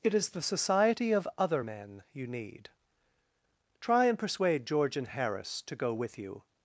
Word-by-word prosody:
It 220 -2 +3
is 210 -3 +2
the 180 -3 -8
society 210 +6 +3
of 205 -4 +2
other 185 -8 +1
men 100 -3 -12
you 130 -3 -9
need. 120 -4 -10 1.1
Try 240 +1 +5
and 235 -3 +3
persuade 180 - 0
George 145 -2 +1
and 130 -4 -4
Harris - - -4
to - - -10
go 120 -2 -2
with 120 0 -6
you. 100 -3 -11
155 Hz, 170 wpm, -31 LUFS, -, 1.1 s, Try